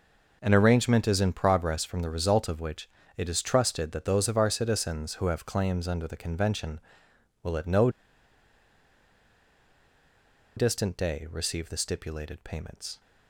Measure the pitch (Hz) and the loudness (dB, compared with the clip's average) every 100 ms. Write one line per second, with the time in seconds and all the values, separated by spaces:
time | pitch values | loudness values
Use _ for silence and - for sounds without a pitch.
0 | _ _ _ _ 104 101 110 120 117 117 | _ _ _ _ 4 8 8 6 6 2
1 | 107 95 95 - 98 92 85 78 - 90 | 4 2 2 2 4 4 2 -4 -4 -4
2 | 82 80 90 107 - 80 82 76 - _ | -4 -2 2 2 2 -6 -6 -8 -16 _
3 | _ - 85 85 - 127 120 - 78 80 | _ -8 -4 -4 0 2 2 -2 -4 -4
4 | - 98 101 110 107 - 117 107 - 78 | 0 0 2 2 0 0 -2 -2 -2 -6
5 | 78 - 92 82 - 98 95 90 87 85 | -8 -4 -2 -2 -4 -2 0 -2 -2 -4
6 | 80 82 85 85 104 104 80 76 _ - | -6 -8 -8 -2 0 0 -6 -10 _ -20
7 | _ _ _ _ 87 80 85 95 120 - | _ _ _ _ -6 -4 0 4 4 0
8 | _ _ _ _ _ _ _ _ _ _ | _ _ _ _ _ _ _ _ _ _
9 | _ _ _ _ _ _ _ _ _ _ | _ _ _ _ _ _ _ _ _ _
10 | _ _ _ _ _ - 120 - 101 - | _ _ _ _ _ 0 0 2 -2 -2
11 | 87 76 80 85 - 87 80 80 - 90 | -4 -4 -8 -6 -4 -6 -6 -8 -4 -6
12 | - 78 73 - - 78 - - - - | -6 -10 -10 -12 -10 -10 -10 -14 -14 -16
13 | _ _ | _ _